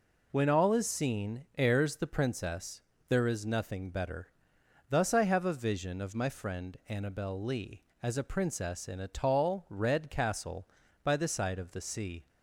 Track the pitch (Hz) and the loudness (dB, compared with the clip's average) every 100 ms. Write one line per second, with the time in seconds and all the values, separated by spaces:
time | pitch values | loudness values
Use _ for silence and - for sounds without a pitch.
0 | _ _ _ 135 143 147 190 226 214 - | _ _ _ 2 6 6 6 4 0 0
1 | 143 110 101 117 - - 127 123 151 - | 0 0 -2 -4 -8 2 6 6 4 0
2 | 156 - 131 110 87 85 - - _ _ | -2 2 0 0 -4 -4 -8 -14 _ _
3 | _ 123 120 113 107 113 - 95 92 92 | _ 4 4 0 0 -2 -2 -6 -4 -4
4 | 87 82 90 _ _ _ _ _ _ 147 | -4 -6 -12 _ _ _ _ _ _ 2
5 | 185 233 202 185 185 147 117 101 92 90 | 4 4 4 2 2 0 0 0 -2 -6
6 | 98 107 131 - 104 90 90 92 - 104 | -4 -2 -4 -4 -6 -6 -8 -12 -8 -6
7 | 101 98 98 95 113 131 95 104 _ _ | -4 -4 -4 -4 -4 -4 -6 -14 _ _
8 | 123 117 131 - 185 - 87 87 - 95 | -4 -4 -4 -2 -2 -2 -4 -4 -8 -8
9 | 95 - 135 135 165 190 - 98 110 151 | -8 -2 2 2 2 -2 -8 -2 0 0
10 | 156 - 117 101 87 85 - _ _ _ | -2 -2 -2 -2 -6 -10 -12 _ _ _
11 | - 143 160 - 95 92 87 95 - - | 0 0 0 0 -2 -2 -6 -10 -8 -6
12 | 98 85 _ _ | -6 -8 _ _